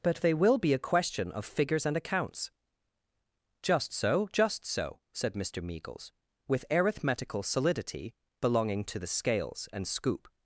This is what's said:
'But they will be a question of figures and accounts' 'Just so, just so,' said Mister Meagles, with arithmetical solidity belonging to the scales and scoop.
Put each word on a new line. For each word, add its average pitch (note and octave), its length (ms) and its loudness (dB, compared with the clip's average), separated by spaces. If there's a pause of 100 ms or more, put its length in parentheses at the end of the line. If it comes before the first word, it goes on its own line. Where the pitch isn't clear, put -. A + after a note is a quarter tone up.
'But E3+ 140 2
they E3 160 4
will G3 240 6
be D#3+ 160 4
a C3 60 4
question G#2+ 520 0
of G#2 140 -6
figures D3+ 400 0
and D3+ 100 0
accounts' - 540 -4 (1120)
'Just F3 320 0
so, D3+ 400 2
just - 320 2
so,' - 340 -4 (140)
said G#2+ 220 -4
Mister F#2+ 260 -4
Meagles, E2+ 500 -10 (360)
with C3 240 0
arithmetical D3+ 720 0
solidity A2+ 720 -2 (260)
belonging A2 440 2
to - 120 -8
the F2+ 80 -4
scales - 680 -2
and F#2+ 160 -4
scoop. - 400 -2 (180)